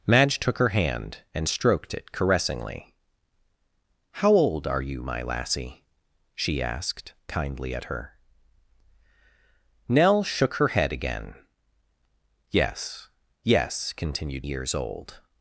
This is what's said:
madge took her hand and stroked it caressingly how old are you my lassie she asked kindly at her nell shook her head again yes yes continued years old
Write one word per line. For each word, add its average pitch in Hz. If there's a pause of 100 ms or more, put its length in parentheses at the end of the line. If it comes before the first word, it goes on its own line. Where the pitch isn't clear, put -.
madge 135
took -
her 123
hand 65 (140)
and 80
stroked -
it -
caressingly 60 (1160)
how 208
old 95
are 67
you 67
my 60
lassie 62 (520)
she 71
asked 60 (120)
kindly 67
at 62
her 62 (1700)
nell 185
shook -
her 143
head 71
again 60 (1160)
yes - (360)
yes -
continued 71
years 67
old 67 (180)